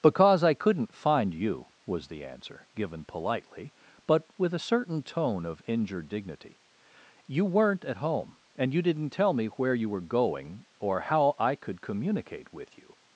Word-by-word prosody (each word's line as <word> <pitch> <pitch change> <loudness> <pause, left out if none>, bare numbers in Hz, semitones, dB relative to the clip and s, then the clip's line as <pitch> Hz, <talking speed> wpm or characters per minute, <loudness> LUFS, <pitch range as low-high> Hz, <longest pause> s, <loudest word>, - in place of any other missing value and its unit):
'Because 190 +3 +8
I 165 -3 +7
couldn't 215 +4 +1
find 150 - +3
you,' 80 - -4 0.2
was - - -5
the 75 -3 -12
answer, 65 -1 -15
given 85 -8 -7
politely, - - -6 0.4
but 155 0 +4
with 180 -2 +1
a 175 -3 -4
certain 200 - 0
tone 120 - -2
of 80 -2 -8
injured 100 -8 -2
dignity.' 100 +2 -10 0.7
You 170 +9 +1
weren't 200 0 +3
at - - -5
home, 155 +1 -3 0.2
and 130 -1 0
you 175 - +3
didn't 155 -5 0
tell 195 +4 +3
me 110 - 0
where 130 +3 0
you 110 -2 -1
were 100 -2 -4
going, 90 - -2
or 95 -2 -1
how 145 +1 +4
I - - +2
could 90 -8 -10
communicate 205 - -4
with 420 +1 -15
you.' - - -26
140 Hz, 175 wpm, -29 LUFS, -, 0.7 s, Because